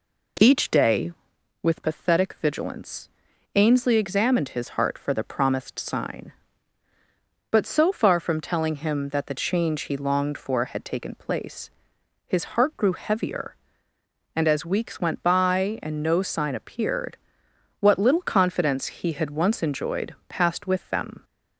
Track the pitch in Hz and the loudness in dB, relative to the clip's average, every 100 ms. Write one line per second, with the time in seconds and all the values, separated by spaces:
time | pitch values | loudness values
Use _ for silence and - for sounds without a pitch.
0 | _ _ _ - 226 277 - 151 120 107 | _ _ _ 6 6 6 4 4 4 2
1 | 165 - _ _ _ _ 165 160 - - | -2 -8 _ _ _ _ -2 0 -4 -4
2 | - 165 196 - 156 - 87 - - - | 0 2 0 -2 -2 -2 -8 -10 -12 -14
3 | - _ _ _ _ 202 214 247 254 220 | -16 _ _ _ _ 2 4 4 4 0
4 | 190 196 233 240 143 123 120 - 104 - | 0 -2 0 0 0 -6 -6 -2 -2 -2
5 | - 123 - - 135 131 - - - 123 | -4 -4 -4 0 0 0 -6 -12 -6 -6
6 | - - - _ _ _ _ _ _ _ | -6 -10 -16 _ _ _ _ _ _ _
7 | _ _ _ _ _ 220 - - 330 - | _ _ _ _ _ 0 2 2 2 4
8 | 202 175 - 160 - 170 160 147 156 147 | 4 4 0 -4 -2 -2 -2 -2 -2 -2
9 | 143 143 - - - 175 165 151 - 139 | -2 -4 -4 -6 -2 0 0 -2 -4 -4
10 | 139 143 143 147 - 123 123 - - 127 | 0 0 0 -4 -4 -2 -2 -6 -6 -8
11 | - - - 175 - - - _ _ _ | -8 -12 -6 -6 -6 -14 -18 _ _ _
12 | _ _ _ 175 - - 294 - 202 175 | _ _ _ -4 -2 0 0 2 0 0
13 | - 220 - - - _ _ _ _ _ | -4 -2 -2 -6 -8 _ _ _ _ _
14 | _ _ _ - 156 151 165 202 233 - | _ _ _ 0 2 2 0 -2 -2 -2
15 | 165 - 180 185 185 185 190 220 156 151 | -2 0 2 2 2 2 -2 -4 -6 -2
16 | 156 170 190 - 151 123 - - 196 87 | 2 2 0 -2 -2 -4 -8 -4 -2 -2
17 | - - _ _ _ _ _ _ 208 190 | -6 -12 _ _ _ _ _ _ 2 4
18 | 214 330 - 202 180 - 156 135 - - | 2 2 2 2 2 0 -2 -2 -6 -6
19 | 170 151 147 147 190 - 156 139 78 87 | -6 -4 -4 0 0 0 -4 -2 -4 -4
20 | - - _ - 175 - - 185 _ 92 | -6 -10 _ -2 -2 -2 -4 -4 _ -6
21 | - - _ _ _ | -6 -14 _ _ _